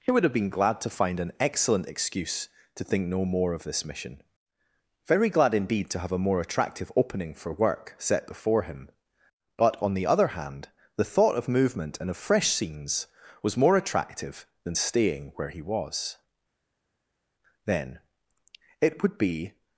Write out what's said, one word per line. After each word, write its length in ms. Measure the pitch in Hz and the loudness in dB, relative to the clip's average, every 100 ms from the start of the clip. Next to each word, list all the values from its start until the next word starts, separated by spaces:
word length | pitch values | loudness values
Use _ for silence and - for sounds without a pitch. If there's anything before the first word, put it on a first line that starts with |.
He 80 | - | 4
would 120 | 247 | 4
have 100 | 170 | 4
been 160 | 120 98 | 2 0
glad 320 | 90 101 110 | 2 2 2
to 80 | 113 | -6
find 300 | - 92 90 | 0 0 2
an 120 | 87 - | -4 -2
excellent 480 | 147 - - 101 - | -2 0 2 2 0
excuse 640 | - - 98 82 - - _ _ | -6 -4 -4 -6 -8 -10 _ _
to 80 | - | -12
think 240 | - 101 90 | -2 0 0
no 180 | 92 | 0
more 280 | 92 92 90 | 0 0 0
of 100 | 82 | -2
this 220 | 78 - | -6 -6
mission 360 | 78 71 69 67 _ _ _ _ _ _ _ _ - | -6 -10 -12 -14 _ _ _ _ _ _ _ _ 0
very 220 | 185 220 | 2 4
glad 240 | 170 131 | 4 4
indeed 360 | 107 95 110 92 | 4 2 0 0
to 100 | 90 | -4
have 120 | 87 | -2
a 80 | 92 | 0
more 200 | 95 92 | 2 0
attractive 520 | 85 - - - - | 0 -2 -2 -4 -2
opening 380 | - - 101 82 | 0 0 -4 -8
for 180 | 76 - | -8 -8
work 440 | 80 107 - - - | 0 0 0 -10 -10
set 300 | - 98 - | -2 -2 -2
before 340 | - 110 110 | -6 0 0
him; 260 | 95 69 67 _ _ _ _ _ _ - | 0 -12 -16 _ _ _ _ _ _ 2
but, 180 | 113 - | 2 2
on 120 | 101 | -2
the 120 | 95 | 0
other 220 | 87 170 170 | 2 4 2
hand, 420 | 87 71 69 - _ _ | -2 -10 -10 -16 _ _
the 80 | - | -2
thought 320 | - - 214 | 0 4 4
of 140 | 120 123 | 2 0
movement 500 | 127 131 - 76 - | 2 2 0 -8 -6
and 100 | 90 | -6
of 60 | |
fresh 320 | 87 - 196 - | -6 0 2 2
scenes 600 | - 92 76 71 - - _ - - | -2 -4 -6 -6 -6 -6 _ -20 -4
was 140 | 107 107 | -2 4
more 180 | 147 | 4
attractive 720 | 190 185 95 - - 71 - - _ | 4 2 -4 -4 -10 -10 -12 -20 _
than 120 | 87 | -6
staying 580 | 85 - 120 104 69 71 - | -4 0 2 2 0 -10 -8
where 140 | 73 | -8
he 120 | 80 | -8
was. 560 | 78 107 73 - - - _ _ _ _ _ _ _ _ _ _ _ _ _ _ - | -6 -4 -4 -8 -10 -12 _ _ _ _ _ _ _ _ _ _ _ _ _ _ -2
Then, 320 | 87 65 - _ _ _ _ _ - _ _ | -2 -2 -12 _ _ _ _ _ -20 _ _
it 220 | 156 156 | 0 2
would 160 | 196 - | -2 0
be 340 | 101 80 92 _ _ | -2 -2 -8 _ _